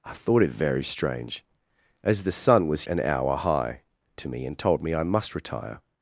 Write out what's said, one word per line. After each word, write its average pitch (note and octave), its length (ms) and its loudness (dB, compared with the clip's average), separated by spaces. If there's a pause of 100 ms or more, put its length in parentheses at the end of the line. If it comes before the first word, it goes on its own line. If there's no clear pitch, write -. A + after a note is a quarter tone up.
I - 100 -14
thought A#2 280 4
it E2+ 80 4
very C2+ 340 -2
strange, B1 600 -6 (580)
as G2+ 200 0
the F#2 80 0
sun G#2 360 4
was D2+ 200 0
an E2+ 120 -2
hour C2+ 380 0
high. C2+ 460 -2 (340)
To - 120 -10
me B1+ 180 -6
and D2 100 -6
told E2+ 260 2
me D#2+ 120 0
I D#2+ 80 0
must G2+ 320 -2
retire. A1 480 -8 (180)